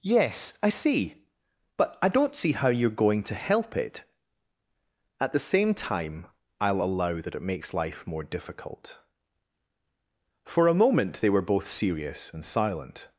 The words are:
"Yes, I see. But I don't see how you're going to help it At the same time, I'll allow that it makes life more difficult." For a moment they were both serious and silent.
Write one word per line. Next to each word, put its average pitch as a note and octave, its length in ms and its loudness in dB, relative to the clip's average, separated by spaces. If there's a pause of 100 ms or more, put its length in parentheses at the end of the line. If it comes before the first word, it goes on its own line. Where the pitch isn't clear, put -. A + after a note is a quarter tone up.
"Yes, F#3+ 600 2
I G#3 60 4
see. G#3 560 0 (540)
But - 240 0
I F#3+ 80 4
don't C#4 260 2
see D#3+ 180 0
how C3 160 0
you're A#2+ 200 2
going G#2+ 340 2
to G#2 120 -4
help G#3+ 420 -2
it - 260 -6 (1200)
At C3+ 120 -2
the D3 60 2
same G#3 340 2
time, E2+ 540 -4 (340)
I'll G2+ 220 2
allow F2+ 400 -2
that E2+ 140 -8
it C2+ 60 -8
makes F#2 320 -4
life E2 320 -6
more D#2+ 180 -6
difficult." - 760 -12 (1500)
For E3+ 220 2
a E3+ 80 4
moment F3 460 2
they G#2+ 80 4
were G2 120 4
both G2 260 0
serious D#2 680 -2
and D#2+ 120 -8
silent. G2 640 -4 (100)